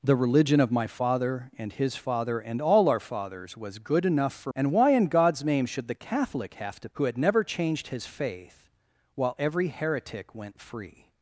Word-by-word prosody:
The 140 +1 +5
religion 145 +4 +4
of 130 -4 +3
my 120 -2 0
father 125 +1 -2
and 110 -2 -7
his 135 +3 -2
father 115 -2 -3
and 115 +1 -7
all 195 +2 +5
our - - +2
fathers 95 -2 -9
was 105 -3 -12
good 150 +10 0
enough 145 -7 +1
for; 135 - -9
and 140 +1 0
why 235 - +6
in 240 -9 +4
God's 165 -3 +3
name 140 -4 +1
should 120 0 -7
the - - -5
Catholic 235 - -4
have 100 0 -9
to - - -12
who 145 - -2
had 125 -2 -2
never 200 - +4
changed 165 -7 -3
his 125 -5 -8
faith, 90 -1 -9 0.5
while 125 -2 -1
every 175 +5 0
heretic 155 -7 -6
went 105 -2 -14
free? - - -14
135 Hz, 200 wpm, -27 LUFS, 115-155 Hz, 0.5 s, why